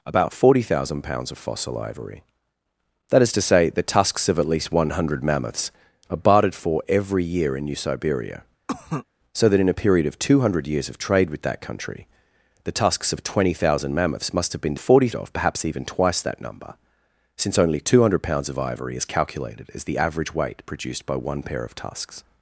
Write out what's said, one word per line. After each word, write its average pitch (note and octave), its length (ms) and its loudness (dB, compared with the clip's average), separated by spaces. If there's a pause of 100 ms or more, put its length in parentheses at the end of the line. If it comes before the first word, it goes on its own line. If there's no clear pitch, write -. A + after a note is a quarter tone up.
About - 300 2
forty B2+ 300 6
thousand D2 400 -2
pounds B1+ 260 -6
of B1+ 80 -12
fossil A#1 400 -8
ivory A1 460 -10 (880)
that C3 100 8
is A#2+ 120 4
to G#2 80 2
say, F2 280 4
the F2+ 140 -2
tusks - 460 0
of E2 100 2
at D2+ 80 0
least D#2+ 240 -2
one D#2+ 200 2
hundred D#2 300 -2
Mammoths C#2 480 -2 (400)
are F2 80 -4
bartered G2+ 380 4
for D#2+ 320 -2
every G2 380 0
year E2 320 -2
in C#2+ 80 -6
New C#2+ 100 -4
Siberia, B1+ 680 -4 (880)
so - 140 2
that G2 140 6
in F#2 80 4
a F2 40 2
period F2+ 340 2
of C#2 120 -6
two C#3 220 4
hundred F2 260 0
years D2 220 -4
of - 80 -14
trade F#2+ 320 2
with D2 140 -10
that - 180 -4
country, - 460 -12 (580)
the F2+ 80 -4
tusks - 400 0
of D2+ 100 -8
twenty F#2 300 2
thousand D2 420 0
Mammoths E2 380 -2
must F2+ 180 -2
have D2+ 100 -8
been D2+ 180 -2
forty B2+ 340 6
of - 180 -10
perhaps E2+ 320 -2
even C#2 200 -4
twice - 380 0
that - 180 -6
number, - 340 -14 (640)
since - 200 -2
only E2 220 4
two B2 240 6
hundred F#2+ 220 2
pounds C#2+ 240 -2
of C2+ 100 -6
ivory B1 380 -6
is B1+ 80 -6
calculated C2 680 -4
as - 100 -12
the C2+ 140 -4
average D#2 360 -2
weight D2+ 320 -4
produced C2+ 400 -10
by C#2 80 -4
one C#2 300 -6
pair B1+ 200 -6
of - 120 -14
tusks. - 480 -14 (180)